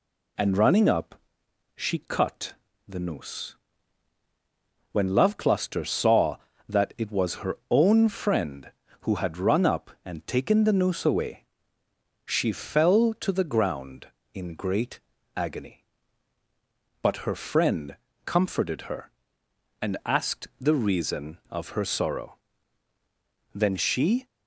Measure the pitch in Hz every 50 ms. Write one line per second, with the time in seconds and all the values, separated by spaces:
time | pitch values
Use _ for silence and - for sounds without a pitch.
0 | _ _ _ _ _ _ _ - 101 101 92 98 107 123 165 220 220 156 92 82
1 | - _ - _ _ _ _ _ _ _ _ _ _ _ _ - - - - 156
2 | _ _ - - 147 - - _ - - - _ _ _ _ _ _ - 95 90
3 | 90 87 78 67 - - - - - - - _ _ _ _ _ _ _ _ _
4 | _ _ _ _ _ _ _ _ _ _ _ _ _ _ _ _ _ _ - 104
5 | 98 92 95 110 160 202 208 - - - 104 - - - - 87 78 - - -
6 | - 113 113 107 85 78 71 - _ _ _ _ _ - 98 101 101 - - -
7 | 113 104 107 98 92 90 - - - 95 - _ _ _ 117 135 160 196 220 226
8 | 226 214 - - - 208 185 117 87 73 69 69 64 - _ _ _ _ - _
9 | - 110 107 - 104 90 78 87 92 107 131 175 190 143 87 78 _ - - _
10 | _ 92 87 80 - - - 127 131 - 214 220 214 214 202 190 185 185 170 -
11 | - 160 113 87 76 64 58 - _ _ _ _ _ _ _ _ _ _ _ _
12 | _ _ _ _ _ - - - - 113 101 - - - - 156 160 175 196 220
13 | 233 226 220 _ - - 180 185 185 151 123 113 104 92 78 69 67 67 65 65
14 | - - _ _ _ _ _ 98 90 87 82 80 - 95 95 104 120 123 - -
15 | _ _ _ _ _ _ _ 90 87 82 76 78 69 67 - _ _ _ _ _
16 | _ _ _ _ _ _ _ _ _ _ _ _ _ _ _ _ _ _ _ _
17 | - 104 98 - - 110 95 - - - - 156 170 147 104 82 73 71 - _
18 | _ _ _ _ _ - - 180 185 - - - 101 80 82 - - - - -
19 | - _ _ _ _ _ _ _ _ _ _ _ _ _ _ _ 117 104 95 -
20 | _ 120 131 147 - - - _ - - _ _ 131 143 156 139 110 101 95 87
21 | 80 - 85 76 71 78 85 - _ _ - 87 82 - - 107 101 - - -
22 | 87 80 73 65 57 - - _ _ _ _ _ _ _ _ _ _ _ _ _
23 | _ _ _ _ _ _ _ _ _ _ _ 104 104 101 95 92 - - - 127
24 | 139 185 233 254 - _ _ _ _